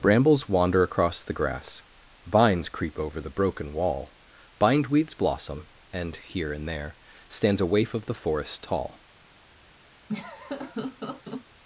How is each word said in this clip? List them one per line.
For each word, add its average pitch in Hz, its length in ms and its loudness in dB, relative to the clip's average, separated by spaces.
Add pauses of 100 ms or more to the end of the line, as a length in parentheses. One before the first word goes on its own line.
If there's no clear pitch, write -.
Brambles 135 480 6
wander 92 320 4
across 87 420 2
the - 100 -6
grass, 67 500 -6 (440)
Vines 95 440 4
creep - 280 -6
over 78 220 -6
the 71 100 -10
broken 82 440 -2
wall, 76 400 -4 (440)
Bindweeds 143 580 2
blossom, 76 500 -2 (260)
and 85 260 -6
here 78 340 -6
and 76 160 -6
there 76 280 -8 (360)
Stands 101 300 2
a 92 40 4
waif 104 280 2
of 110 120 -6
the 120 100 -6
forest - 480 -4
tall. - 380 -6 (2750)